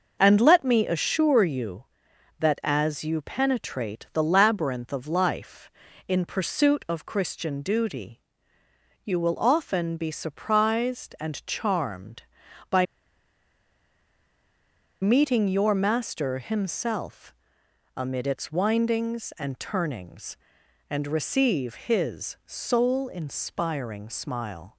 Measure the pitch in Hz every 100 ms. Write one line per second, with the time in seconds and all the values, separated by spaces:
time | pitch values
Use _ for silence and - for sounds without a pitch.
0 | _ _ 196 208 254 349 262 233 - 160
1 | - - 311 262 180 131 110 92 - _
2 | _ _ _ _ 156 147 - 147 156 147
3 | 156 160 - - 269 254 - - 113 107
4 | - 156 156 190 214 202 143 127 120 135
5 | 143 170 185 85 - - - _ - -
6 | - 185 175 - 175 - 294 294 - 165
7 | - 208 180 - 160 139 143 220 226 127
8 | 101 113 _ _ _ _ _ _ _ _
9 | - 175 170 170 226 320 - 180 165 165
10 | 160 - 160 - - 214 214 226 247 247
11 | - - 160 147 - - 214 180 127 92
12 | 101 117 _ _ - - - 185 185 _
13 | _ _ _ _ _ _ _ _ _ _
14 | _ _ _ _ _ _ _ _ _ _
15 | 196 254 294 240 202 190 208 196 196 233
16 | 233 - 135 131 - 214 190 - 240 208
17 | 98 - - _ _ _ _ _ _ -
18 | 131 127 135 131 - 156 208 226 233 226
19 | 233 233 - - 139 131 - 190 165 113
20 | 90 - - - _ _ _ _ _ 143
21 | 147 156 - 262 269 165 123 - - 220
22 | 139 82 92 - _ - - 233 247 262
23 | 269 180 147 - - - 170 151 120 104
24 | 104 - - 123 113 87 92